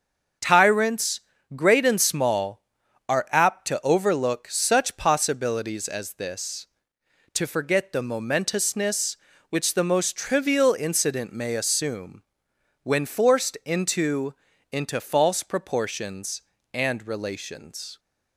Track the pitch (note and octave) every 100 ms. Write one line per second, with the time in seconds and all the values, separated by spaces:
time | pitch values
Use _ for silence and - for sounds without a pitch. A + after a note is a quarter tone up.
0 | _ _ _ _ - F3 G3+ G#3+ A3 A3+
1 | - - _ _ _ C3+ E3+ A3+ B3+ G3+
2 | - D3+ B2 G#2 G2 G#2+ _ _ _ _
3 | - C3 - D3+ F3 - - C#3 C3+ F3+
4 | G3+ D#3 B2 B2 - - - A#3+ C4 -
5 | E3+ D3+ - C3 B2 A2+ A2 G#2+ - G#2
6 | G2+ - F#2+ F#2+ - - - _ _ _
7 | _ _ _ - E3 D#3+ C#3+ F#3+ F#3+ C3+
8 | B2 A2+ A2+ D3+ F#3+ G#3 - G#3 G3+ G#3
9 | - - _ _ _ D#3+ - - F3 F3+
10 | F3+ - - C4+ C#4 C#4 C4+ G#3+ D#3 E3
11 | D3+ B2+ A#2 A2+ A#2+ A#2 - - D3+ G#2+
12 | F#2 G2 _ _ _ _ _ _ B2 C#3+
13 | C#3+ - A#3+ B3+ - - - E3+ F#3 -
14 | D3+ C#3+ C3+ - _ _ _ C#3 C#3+ B2+
15 | - D3 D#3+ F#3 - F#3 - B2 A2 -
16 | G#2 F#2+ G2 - _ _ _ A#2+ C3 A#2
17 | A2 G#2+ G#2 G2 - - D#2 - - -
18 | _ _ _